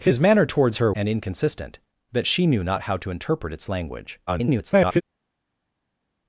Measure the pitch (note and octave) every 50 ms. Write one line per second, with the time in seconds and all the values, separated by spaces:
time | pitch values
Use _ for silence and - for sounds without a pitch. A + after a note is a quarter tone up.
0 | - F#3+ C#3 A#2+ D#3 G3+ A3 G#3+ F3 - - D3 C3+ A#2+ A2 - A#2+ G#2+ F#2 G#2
1 | G2+ G#2 A2 A2 - G2 F2+ - - D3+ - - D2+ A1+ - - _ _ _ _
2 | _ _ - B2 - - - - F3+ E3 C3+ G#2 F2 F2+ F#2+ F#2 - - G2 F2+
3 | - G2 F2 E2+ - - D#3 - - D#2+ D#2 D#2 - - G2 F#2 E2+ C2+ B1 A#1
4 | G1+ - - _ _ - F2+ D#2+ A#2+ A#3+ C#3 G#2+ - - - - - F#2 - F3
5 | - _ _ _ _ _ _ _ _ _ _ _ _ _ _ _ _ _ _ _
6 | _ _ _ _ _